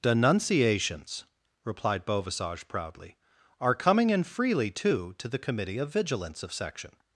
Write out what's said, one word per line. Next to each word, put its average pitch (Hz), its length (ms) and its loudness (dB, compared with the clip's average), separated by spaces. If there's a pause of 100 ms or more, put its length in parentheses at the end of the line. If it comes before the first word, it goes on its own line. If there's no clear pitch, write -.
"Denunciations," 117 1200 2 (380)
replied 104 420 -2
Beauvisage 92 640 -4
proudly, 87 500 -10 (420)
"are 123 160 4
coming 220 340 4
in 196 140 2
freely, 185 480 0
too, 92 460 -2
to - 100 -10
the 123 100 -4
Committee 107 400 -4
of 147 160 -4
Vigilance 123 480 -4
of 90 100 -10
Section. - 400 -8 (240)